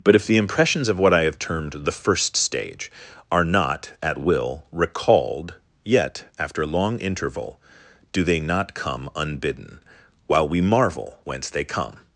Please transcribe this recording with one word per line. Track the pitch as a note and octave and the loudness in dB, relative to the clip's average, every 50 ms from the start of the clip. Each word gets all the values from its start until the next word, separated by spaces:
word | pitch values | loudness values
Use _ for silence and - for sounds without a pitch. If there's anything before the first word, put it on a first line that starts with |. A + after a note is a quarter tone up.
| - | 8
But | G2+ G2+ | 8 6
if | G#2 - | 6 6
the | - A2+ | 4 2
impressions | A2 G#2 F#2+ - - E3 E3 - D#3+ C3+ A2 | 2 2 0 2 2 2 2 2 0 0 -2
of | G2 | 2
what | F2+ F#2+ F#2+ F2+ | 4 4 4 6
I | E2+ D#2+ | 4 2
have | D#2+ D2+ | 0 -2
termed | - - - E2+ D#2+ D#2 D2+ D2+ | -4 -8 -6 -6 -6 -6 -6 -10
the | D2 D2 D#2 | -4 -6 -6
first | - - - A2 F#2 - - - - | -6 -2 0 0 0 2 0 -2 -2
stage | - - - - B1 G1+ G1+ G1+ - - - - - - - - - _ _ | -2 -2 -2 -4 -6 -8 -8 -12 -14 -16 -16 -16 -20 -20 -20 -20 -20 _ _
are | E2+ F2 E2+ | 0 2 2
not, | E2 F2+ G2+ D#2 C2+ D2 - - - - _ | 4 2 2 2 0 -4 -6 -8 -18 -12 _
at | - D#2+ D2 - | -4 -4 -4 0
will, | C#2 E2+ E2 C#2 A#1+ B1 C2+ D#2 - _ | 0 2 2 2 0 -4 -6 -8 -12 _
recalled, | - E2 E2 - _ - - - A2+ E2+ B1 - A#1+ C#2+ E2 E2+ - - _ _ _ _ _ | -2 -2 -2 -2 _ -2 4 6 6 6 4 0 -6 -8 -8 -12 -14 -18 _ _ _ _ _
yet, | G#2 A#2+ A#2 D#2 C2+ _ - - - _ - | 2 2 2 2 0 _ -14 -18 -16 _ -8
after | D#2 D2 - - D#2 | -8 -6 -4 -4 -4
long | D2+ D#2 F2 F#2+ G#2+ A#2+ A#2 | -2 0 0 0 -2 -2 -4
interval, | - F#2+ F#2 - - C#2 - E2+ - - - _ _ _ - - - - - _ _ _ | -4 -4 -4 -4 -4 -6 -6 -6 -10 -10 -14 _ _ _ -20 -20 -20 -20 -20 _ _ _
do | - G2 | -2 0
they | F2 D#2+ E2+ D#2+ | 2 2 2 0
not | D2+ D#2 F2 F#2+ G2 - - | 0 -2 -2 -2 -2 -4 -8
come | - - D2+ C2 B1+ C2 C#2 _ | -8 -6 -6 -6 -6 -8 -10 _
unbidden, | D#2 D2+ D2+ D2+ C2+ - D2 C2 - - G1+ - - _ - - - - _ _ _ _ | -6 -6 -4 -4 -4 -4 -4 -4 -6 -12 -18 -20 -20 _ -20 -20 -20 -20 _ _ _ _
while | - D#2 D#2+ D#2 D2 | 2 2 2 2 2
we | E2 F2 | 2 2
marvel | F2 G2 A2+ B2 B2+ F#2 D2 B1 G1+ G1+ - _ _ | 2 4 4 4 4 2 0 -6 -12 -12 -14 _ _
whence | D2+ C2+ C2+ C#2 - | -10 -8 -8 -8 -6
they | - D2 D2 | -6 -6 -6
come? | - - - C#2 G#1+ - - _ _ _ | -4 -4 -6 -6 -6 -10 -18 _ _ _